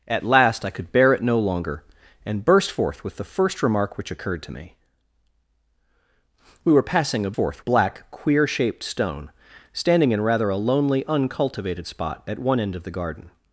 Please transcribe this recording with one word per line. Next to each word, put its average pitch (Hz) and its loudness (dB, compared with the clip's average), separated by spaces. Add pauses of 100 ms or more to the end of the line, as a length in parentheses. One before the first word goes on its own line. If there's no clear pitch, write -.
At 110 -2
last 123 4
I 113 -4
could - -10
bear 131 6
it 113 0
no 117 2
longer, 87 -2 (420)
and 104 -4
burst 190 4
forth - -4
with - -10
the - -10
first - -2
remark 104 0
which - -10
occurred 87 -8
to - -14
me. 73 -14 (1900)
We 165 4
were 139 6
passing 143 -2
a 98 -2
forth, 104 -4
black, 113 0
queer 147 0
shaped - -4
stone 76 -6 (460)
standing 170 4
in 104 2
rather 110 2
a 95 0
lonely 135 0
uncultivated 127 -2
spot - -6
at 104 -6
one 127 0
end 101 -2
of 85 -8
the 90 -10
garden. 85 -8 (220)